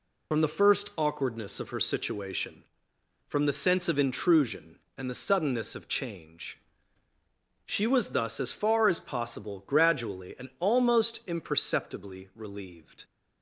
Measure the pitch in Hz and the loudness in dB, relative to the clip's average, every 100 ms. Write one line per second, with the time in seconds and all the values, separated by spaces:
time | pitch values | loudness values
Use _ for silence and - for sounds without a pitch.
0 | _ _ _ 156 151 - 202 202 - - | _ _ _ 0 0 4 4 4 0 0
1 | 151 147 131 113 101 - 117 120 - 131 | -2 0 -2 -2 -4 -4 -4 -2 -2 -2
2 | - 104 98 95 92 80 _ _ _ _ | -2 -4 -4 -4 -6 -10 _ _ _ _
3 | _ _ _ 143 147 139 185 185 - 147 | _ _ _ 0 2 2 2 2 2 2
4 | 139 - - 165 120 98 80 - _ - | 0 2 4 6 4 -2 -12 -20 _ -8
5 | 127 123 - 196 151 120 104 - - - | -4 -2 2 2 2 0 -2 -4 -4 -4
6 | 131 95 78 82 - - _ _ _ _ | -4 -10 -16 -14 -14 -14 _ _ _ _
7 | _ _ _ _ _ _ - - 220 262 | _ _ _ _ _ _ -8 -2 2 2
8 | - 127 113 - - - 214 226 214 175 | 2 -2 -2 -2 -2 0 0 4 2 2
9 | - 127 117 - 104 98 - 143 165 147 | -2 -4 -4 -6 -8 -10 0 2 4 2
10 | 113 92 92 - 127 _ 185 247 240 233 | -4 -8 -10 -12 -14 _ 0 2 4 4
11 | 220 - - 170 - 139 - 147 - 110 | 2 -4 -6 -6 -2 -2 0 -2 -4 -10
12 | 98 95 95 110 107 101 95 85 76 - | -10 -10 -12 -12 -10 -8 -10 -14 -20 -20
13 | - _ _ _ | -20 _ _ _